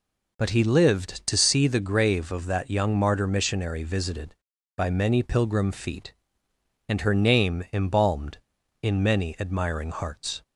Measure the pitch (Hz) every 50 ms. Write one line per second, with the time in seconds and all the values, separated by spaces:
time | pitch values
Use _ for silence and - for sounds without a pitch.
0 | _ _ _ _ _ _ _ - 110 98 104 117 113 110 123 160 175 147 104 95
1 | 90 - - - - - - - - - - 139 139 139 123 117 101 95 101 110
2 | 110 107 98 87 82 82 92 90 87 92 95 92 - - 98 101 98 107 107 101
3 | 101 101 104 98 101 95 98 101 - - 104 95 87 85 82 80 82 80 92 95
4 | 90 92 85 80 - - _ _ _ _ _ _ _ _ _ - 92 90 90 92
5 | 101 110 120 123 117 - - 120 120 110 104 107 98 98 92 - - - 78 -
6 | - - _ _ _ _ _ _ _ _ _ _ _ _ _ _ _ - 113 95
7 | - 107 101 98 101 113 123 120 104 90 85 87 90 - - 101 98 92 - 107
8 | 107 98 82 71 73 76 - - _ _ _ _ _ _ _ _ - 113 101 95
9 | 98 107 110 101 90 80 78 - 101 90 95 90 90 85 82 78 78 80 82 -
10 | - 80 73 _ - - - - _ _ _